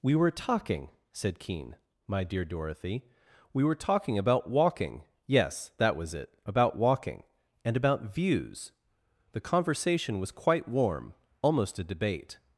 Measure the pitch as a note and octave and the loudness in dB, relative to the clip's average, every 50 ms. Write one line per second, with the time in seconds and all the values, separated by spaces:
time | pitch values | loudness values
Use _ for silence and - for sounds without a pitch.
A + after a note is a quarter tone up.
0 | - C3 D3 D#3 E3+ E3+ - - - - A#3+ G#3+ - - G2+ C#2+ C#2 D2+ _ _ | 4 4 4 6 4 4 2 0 -2 0 0 0 0 -2 -4 -4 -4 -12 _ _
1 | _ _ _ - - G2+ E2 - - - F#2 D#2+ C2 A#1 - _ _ _ _ _ | _ _ _ -2 -2 -2 -2 -2 -8 -8 -6 -6 -8 -12 -16 _ _ _ _ _
2 | _ - G2+ G2 F#2+ F2 F#2+ F#2+ F2 D#2 F2 D#2+ D#2 D#2 D2+ - - F2+ G#2 C3 | _ -4 -2 -2 -2 -2 -2 -4 -4 -4 -4 -6 -4 -6 -6 -6 -6 -6 -6 -6
3 | _ _ _ _ _ _ - - _ _ - C3+ C#3 D#3 D#3 - - - G3 G3+ | _ _ _ _ _ _ -20 -20 _ _ -2 0 2 2 0 0 0 0 0 0
4 | - - A2+ G2+ F#2+ B2 B2 B2+ - - A#2+ C#3+ D#3+ F3 - - F#2+ C#2+ A1+ C2 | 0 0 0 2 2 2 2 2 0 0 2 4 4 4 2 0 -6 -6 -6 -12
5 | - _ _ _ _ - C3+ B2+ F2+ C#2 - - - - _ _ A2+ A2 D#2+ D#2 | -16 _ _ _ _ 2 4 4 4 2 -4 -10 -14 -14 _ _ 2 2 2 0
6 | E2+ D#2 E2 D2+ B1+ - _ _ _ - G2 B2 B2 A2 - F#2 A2+ B2 C3+ - | -6 -6 -6 -8 -10 -12 _ _ _ -2 2 2 2 2 2 2 2 2 2 2
7 | - F#2+ C2+ G1+ - _ _ _ _ _ _ _ _ A#2+ A2+ B2+ B2 C#3 C#3 - | -2 -10 -10 -10 -18 _ _ _ _ _ _ _ _ -2 0 2 2 2 2 0
8 | - G2+ G2 D#3 F3+ F#3+ D3+ F2 B1+ G#1+ G1+ - - - _ _ _ _ _ _ | -2 -8 -4 -2 2 2 2 2 0 -4 -12 -14 -16 -16 _ _ _ _ _ _
9 | _ _ _ _ _ _ _ - - - E3 F3+ E3+ D#3+ D3 - - F3+ F3 E3 | _ _ _ _ _ _ _ -10 -4 2 2 2 2 2 -2 0 0 0 0 0
10 | - - A2 F#2+ F#2 - - - - D#3+ E3 E3 - - A#2 C3+ B2+ G2+ D#2+ C2 | 0 -2 -2 -2 -4 -6 -8 0 2 2 2 2 0 -2 0 0 0 0 0 -4
11 | A#1 D2 - _ _ _ _ _ - D3 D#3+ C3+ G2+ - - - F2+ E2 F#2 D#2+ | -8 -12 -18 _ _ _ _ _ 0 2 2 2 0 0 -2 -8 -6 -6 -4 -2
12 | G#2+ G#2 F#2 C#2+ - - - - _ _ _ | -2 -2 -2 -4 -8 -14 -20 -20 _ _ _